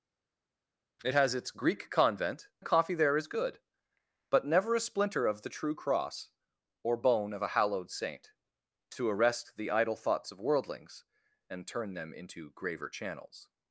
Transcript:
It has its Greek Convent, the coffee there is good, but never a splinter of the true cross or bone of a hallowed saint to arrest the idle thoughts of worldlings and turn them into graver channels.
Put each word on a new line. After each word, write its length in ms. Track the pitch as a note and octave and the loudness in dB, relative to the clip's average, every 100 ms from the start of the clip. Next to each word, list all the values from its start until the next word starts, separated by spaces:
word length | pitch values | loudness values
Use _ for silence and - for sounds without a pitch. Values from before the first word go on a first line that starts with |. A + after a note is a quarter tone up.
| _ _ _ _ _ _ _ _ _ _ | _ _ _ _ _ _ _ _ _ _
It 120 | B2 | 0
has 240 | C#3+ C3+ B2 | 4 4 0
its 160 | - | -6
Greek 380 | - C#3 G3+ - | -2 -2 -2 -2
Convent, 600 | - B2+ G2+ F2+ C#3+ - _ | 4 4 4 -4 -4 -14 _
the 100 | - | 2
coffee 240 | E3 E3 | 2 2
there 240 | E3 D3 D3 | 2 2 2
is 100 | D3+ | -2
good, 340 | - A#2 - _ _ _ _ _ _ _ | -4 -4 -6 _ _ _ _ _ _ _
but 160 | C3+ | 2
never 300 | C#3 E3 G#3+ | 4 2 4
a 60 | A#3 | -2
splinter 440 | - G3 G3+ D3+ | -2 0 0 2
of 160 | A#2 G#2 | 0 0
the 80 | B2 | -8
true 260 | - D3+ | -6 -4
cross 580 | D3+ - A2 C#2 - - _ _ _ _ _ | -4 0 0 0 -8 -16 _ _ _ _ _
or 160 | A2+ A#2 | -2 2
bone 340 | B2+ A2+ G#2 | 4 4 0
of 80 | G2+ | -4
a 140 | G2 | 0
hallowed 340 | A2+ G#2 G2+ F2+ | 2 2 0 -6
saint 440 | - F#2+ C#2 - _ _ _ _ _ _ | -6 -6 -8 -20 _ _ _ _ _ _
to 180 | - A#2 | -4 -2
arrest 480 | G2+ A#2+ A#2 - - | 4 4 2 -10 -8
the 140 | G#2 | -2
idle 260 | G#2+ A2+ G#2+ | 0 0 0
thoughts 340 | - F2+ - | 0 0 -2
of 80 | F#2 | -6
worldlings 680 | A#2 C#3+ F#2 D2 D#2+ - _ _ _ _ _ | 0 0 0 -10 -12 -20 _ _ _ _ _
and 180 | F#2 F2+ | -10 -8
turn 280 | A#2+ G#2+ | -6 -6
them 180 | F2+ D#2+ | -6 -8
into 380 | C#2+ F2+ F2 D2+ | -10 -14 -12 -14
graver 400 | - F#2 D#2+ D2 | -6 -6 -6 -8
channels. 580 | - G#2 D#2 - - - _ _ | -8 -8 -8 -14 -20 -20 _ _